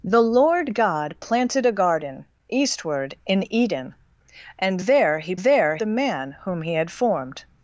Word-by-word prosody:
"The 230 +5 +4
Lord 270 +5 +3
God 180 -10 0
planted 250 +3 0
a 245 - +4
garden 165 -9 -1 0.2
eastward 160 - -2
in 195 0 +1
Eden; 225 - -1 0.6
and 190 -1 -1
there 185 - +3
He 180 +4 -6
there 185 - +3
the 225 - -3
man 215 - -2
whom 180 -3 -5
He 165 +1 -4
had 160 +1 -2
formed. 170 - -3
190 Hz, 150 wpm, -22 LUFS, 160-245 Hz, 0.6 s, The